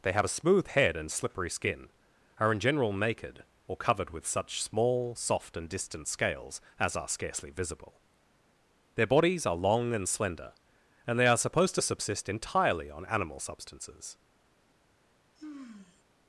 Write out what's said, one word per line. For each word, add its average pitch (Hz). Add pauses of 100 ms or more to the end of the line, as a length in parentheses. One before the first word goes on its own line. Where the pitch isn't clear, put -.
They -
have 98
a -
smooth 185
head 101
and 78
slippery 95
skin, 69 (500)
are 110
in 107
general 120
naked, 98 (220)
or 92
covered 98
with 80
such -
small, 120
soft, -
and 82
distant 82
scales, 69 (180)
as 92
are 78
scarcely -
visible. - (920)
Their 113
bodies 160
are 87
long 117
and 98
slender, 87 (540)
and 120
they 123
are 120
supposed 170
to -
subsist -
entirely 110
on 76
animal 87
substances. - (2000)